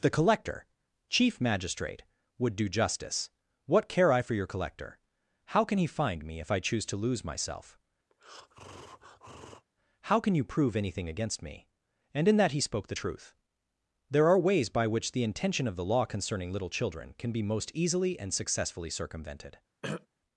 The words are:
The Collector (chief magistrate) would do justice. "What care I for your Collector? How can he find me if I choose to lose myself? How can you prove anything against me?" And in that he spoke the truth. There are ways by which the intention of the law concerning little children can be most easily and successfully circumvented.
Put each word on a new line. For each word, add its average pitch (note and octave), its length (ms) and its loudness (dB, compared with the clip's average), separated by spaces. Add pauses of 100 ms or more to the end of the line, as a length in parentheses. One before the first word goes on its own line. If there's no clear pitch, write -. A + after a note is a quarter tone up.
The D3 80 4
Collector E3+ 560 2 (460)
(chief - 280 4
magistrate) G2 640 -2 (340)
would A#2+ 160 2
do G#2 120 0
justice. - 640 -2 (380)
"What F#3 200 4
care F3+ 240 4
I B2 120 4
for - 100 -4
your G2 140 0
Collector? - 520 -8 (540)
How G#3+ 100 4
can G#3+ 140 0
he F3+ 80 2
find F#2+ 400 -2
me D#2+ 140 -10
if D#2 100 -12
I G2+ 100 2
choose G#2+ 280 -2
to G2+ 100 -6
lose A#2 260 -2
myself? - 540 -8 (2250)
How A3 180 2
can G#3 140 2
you C#3+ 100 4
prove B2 320 2
anything G2 320 -2
against G#2 320 -4
me?" - 280 -12 (480)
And D#3+ 120 4
in G#3+ 80 6
that G3 140 4
he C#3+ 100 -2
spoke - 280 -4
the - 80 -4
truth. - 400 -8 (760)
There D3 160 4
are F3+ 140 8
ways E3 300 4
by A2+ 180 2
which A2 240 0
the B2 120 0
intention C3 440 0
of F#2 80 -4
the F2 80 -2
law A2 220 2
concerning F#2+ 440 -6
little F#2 200 -4
children D#2+ 480 -6
can A#2 160 -4
be A2+ 80 -2
most G#2+ 320 -2
easily F3 440 0
and G2 160 -6
successfully E2+ 560 -4
circumvented. D2+ 680 -10 (800)